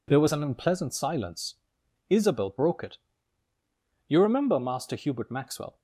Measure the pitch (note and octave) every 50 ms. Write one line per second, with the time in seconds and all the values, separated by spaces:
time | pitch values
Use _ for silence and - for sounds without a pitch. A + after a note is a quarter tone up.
0 | _ - C#3+ D3 D3+ D3+ D3+ D3 D3+ C#3+ B2 - - E3 F#3 F3+ E3 B2 - -
1 | C#3+ C#3+ E3+ C#3+ G2+ F2 E2+ - - - - _ _ _ _ _ _ _ _ _
2 | _ _ F3+ A3+ G#3 G#3+ C#3+ A2 G2 G2 - - C#3 E3+ E3+ - - F#2 - _
3 | _ _ _ _ _ _ _ _ _ _ _ _ _ _ _ _ _ _ _ _
4 | _ _ C#3 E3 G3 G#3+ A#3 C4+ C#4+ C4 F3+ C3+ B2 B2 B2+ B2+ - - C3 -
5 | - D3 C3 A#2+ A2 _ A#2 C3 B2+ - - - - - _ _